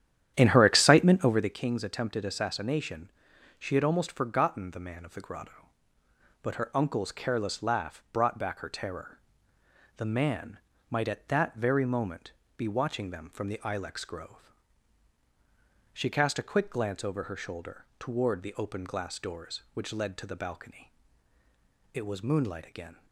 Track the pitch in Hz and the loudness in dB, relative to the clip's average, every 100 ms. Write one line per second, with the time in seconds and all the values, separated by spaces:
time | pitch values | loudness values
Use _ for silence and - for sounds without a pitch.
0 | _ _ _ - 117 131 107 - - 151 | _ _ _ 6 8 10 10 8 10 10
1 | 180 185 131 110 101 - 123 120 104 - | 10 6 6 2 0 -4 -4 -4 -4 -4
2 | 113 113 98 - 101 - 104 151 - 82 | -4 -4 -4 -4 -4 -4 -4 -4 -4 -12
3 | 87 _ _ _ - _ - 135 147 170 | -14 _ _ _ -20 _ 0 2 4 0
4 | 165 - 120 127 160 - 92 87 90 85 | -2 -4 -2 2 0 0 -10 -8 -12 -12
5 | 85 - - 82 - - - _ _ _ | -14 -14 -12 -12 -12 -18 -20 _ _ _
6 | _ _ _ _ - 98 117 139 151 117 | _ _ _ _ -8 -4 -2 0 2 0
7 | 95 - - 120 101 - 107 117 80 - | -4 -4 -2 -2 -2 -4 -2 -2 -2 -12
8 | _ 113 117 107 98 - 82 - 101 87 | _ 0 0 0 -6 -6 -10 -8 -6 -6
9 | - - _ _ _ _ _ _ _ - | -12 -20 _ _ _ _ _ _ _ -8
10 | 110 113 147 98 - 104 _ _ _ 117 | -2 0 0 -2 -8 -18 _ _ _ -2
11 | 107 104 - 143 170 113 120 139 127 123 | -2 -4 -2 0 0 0 2 2 2 0
12 | 104 82 - _ _ - 113 107 151 - | -2 -6 -16 _ _ -8 -4 -2 -4 -4
13 | 98 85 80 - 101 107 107 104 87 - | -8 -10 -14 -8 -6 -6 -4 -6 -6 -10
14 | - 82 80 - - _ _ _ _ _ | -10 -12 -12 -20 -20 _ _ _ _ _
15 | _ _ _ _ _ _ _ _ _ - | _ _ _ _ _ _ _ _ _ -6
16 | 123 147 143 - - 202 202 123 107 92 | -2 2 0 0 0 -2 0 -2 -2 -2
17 | 104 98 - 98 - 85 85 - - _ | -6 -6 -8 -8 -8 -10 -10 -16 -20 _
18 | - 120 123 95 95 - 104 98 90 98 | -6 0 0 0 -6 -8 -6 -6 -6 -6
19 | 87 - 98 85 82 - _ - 104 110 | -6 -8 -8 -10 -12 -16 _ -10 -8 -4
20 | 104 95 98 90 92 82 - - - _ | -6 -6 -12 -8 -8 -8 -16 -20 -20 _
21 | _ _ _ _ _ _ _ _ _ 131 | _ _ _ _ _ _ _ _ _ -8
22 | 104 98 113 156 117 82 - - 85 - | -6 -6 0 0 0 -4 -12 -14 -14 -18
23 | _ | _